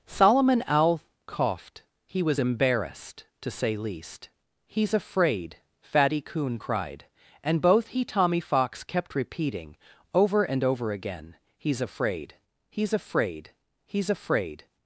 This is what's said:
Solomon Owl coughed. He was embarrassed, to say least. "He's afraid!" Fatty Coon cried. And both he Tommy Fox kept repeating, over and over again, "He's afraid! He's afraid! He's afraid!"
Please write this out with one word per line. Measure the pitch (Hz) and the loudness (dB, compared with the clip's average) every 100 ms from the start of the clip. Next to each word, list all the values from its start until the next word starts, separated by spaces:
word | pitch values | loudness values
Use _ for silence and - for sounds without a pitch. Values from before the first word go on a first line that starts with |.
| _ | _
Solomon | - 202 262 262 247 - | 4 6 6 4 2 2
Owl | 151 165 170 _ _ | 4 4 2 _ _
coughed. | - - 123 92 - - _ _ _ | -14 -2 -2 -2 -10 -20 _ _ _
He | 190 | -2
was | 156 139 | 0 2
embarrassed, | 123 117 131 120 76 - - - - _ | 0 2 2 0 -4 -10 -18 -20 -20 _
to | 123 | -10
say | - 120 107 | -4 -4 -2
least. | 110 82 - - - _ _ _ _ | -6 -8 -12 -18 -20 _ _ _ _
"He's | 220 214 | -4 0
afraid!" | 214 - 190 170 104 82 - _ _ | -2 -2 0 0 0 -8 -16 _ _
Fatty | - 151 139 151 | 0 2 2 0
Coon | - 160 139 117 | -4 -4 -4 -4
cried. | - 107 78 73 - _ _ _ | -4 -4 -4 -10 -18 _ _ _
And | 151 160 | -2 2
both | 175 214 226 | 4 4 2
he | 247 | -4
Tommy | 240 208 175 175 | -2 2 2 0
Fox | - 135 127 - | 0 0 0 -6
kept | - 180 - | -4 -4 -2
repeating, | 143 123 - 151 98 78 76 - - _ | -6 -4 -4 -4 -4 -12 -20 -20 -20 _
over | 175 202 208 | 2 4 2
and | 190 131 | 0 2
over | 127 127 113 | 0 0 -2
again, | 104 101 87 80 87 _ _ | -4 -6 -8 -12 -20 _ _
"He's | 151 123 | -4 -2
afraid! | 123 - 120 87 71 - _ _ _ | -4 -2 -2 -2 -8 -16 _ _ _
He's | - 214 | -4 -2
afraid! | 214 - 156 107 78 - _ _ _ | -2 -2 -2 -2 -6 -16 _ _ _
He's | _ 202 190 | _ -4 -2
afraid!" | 196 - 131 87 76 _ _ | -4 0 -2 -2 -10 _ _